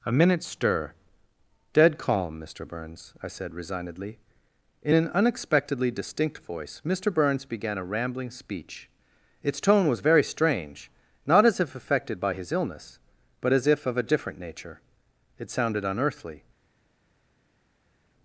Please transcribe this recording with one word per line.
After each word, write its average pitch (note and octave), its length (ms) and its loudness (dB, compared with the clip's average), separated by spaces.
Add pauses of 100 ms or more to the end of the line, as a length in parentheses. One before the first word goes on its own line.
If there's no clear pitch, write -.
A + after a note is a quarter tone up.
A A#2 80 -2
minute E3+ 300 4
stir. F2 520 -2 (800)
"Dead D#3 260 6
calm, F2+ 400 -2
Mister - 260 -12
Burns," E2 560 -12
I F2+ 60 -10
said F2 260 -10
resignedly. F2 640 -8 (640)
In D3+ 140 4
an E3 160 4
unexpectedly D3+ 840 0
distinct D3+ 480 -4
voice D#2+ 460 -10
Mister F3+ 260 -2
Burns C#3+ 340 2
began G#2+ 340 -4
a F#2 60 -4
rambling A#2+ 460 -4
speech. - 580 -12 (540)
Its C#3+ 160 -2
tone G3 300 6
was A#2 100 2
very D3+ 240 4
strange, F#2+ 720 -2 (340)
not F3+ 180 6
as A3+ 140 4
if D#3 160 -2
affected B2 460 -2
by G2 120 0
his F2+ 200 -6
illness, A#2+ 480 -6 (400)
but B2+ 120 2
as C3 140 2
if D3 200 2
of B2 100 -2
a A#2+ 80 0
different A#2+ 340 -2
nature. E2 420 -12 (560)
It A2+ 140 -12
sounded A2 320 0
unearthly. F#2+ 640 -4 (1800)